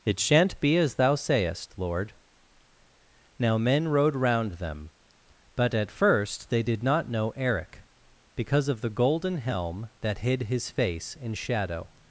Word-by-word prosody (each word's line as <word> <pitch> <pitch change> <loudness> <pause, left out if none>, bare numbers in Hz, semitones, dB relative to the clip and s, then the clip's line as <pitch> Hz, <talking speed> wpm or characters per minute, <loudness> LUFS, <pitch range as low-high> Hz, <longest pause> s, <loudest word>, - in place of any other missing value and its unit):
"It 105 -3 0
shan't 155 - +5
be 150 +3 +4
as 160 -7 +2
thou 130 +2 +4
sayest, 110 - -1
lord." 90 +3 -4 1.2
Now 115 -2 +2
men 135 +8 +2
rode 145 0 +3
round 115 -6 +1
them, 80 -3 -9 0.7
but 125 0 +1
at 105 -2 -1
first 105 - +2
they 115 -2 +1
did 115 -1 -2
not 140 +6 +1
know 110 -2 -2
Eric, 125 -6 -3 0.5
because 145 0 0
of 130 -6 -2
the 115 - -2
golden 160 - +1
helm 105 - -5
that 105 -2 -3
hid 125 +3 0
his 125 -1 -3
face 85 -2 -2
in 115 -3 -6
shadow. 95 -6 -4
120 Hz, 155 wpm, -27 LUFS, 105-140 Hz, 1.2 s, shan't